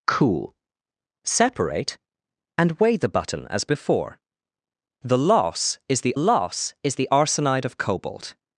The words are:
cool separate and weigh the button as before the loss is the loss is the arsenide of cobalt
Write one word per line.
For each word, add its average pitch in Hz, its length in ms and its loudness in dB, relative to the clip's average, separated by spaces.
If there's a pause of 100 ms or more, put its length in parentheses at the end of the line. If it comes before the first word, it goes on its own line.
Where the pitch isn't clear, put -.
cool 87 480 0 (680)
separate 92 720 0 (600)
and 165 220 2
weigh 226 180 4
the 120 120 0
button 85 400 -4
as 101 140 -2
before 139 540 -2 (880)
the 123 140 2
loss 135 640 0 (100)
is 131 120 0
the - 160 0
loss 147 680 -2
is 139 120 -2
the - 160 -2
arsenide 139 520 2
of 127 140 -6
cobalt 53 560 -6 (240)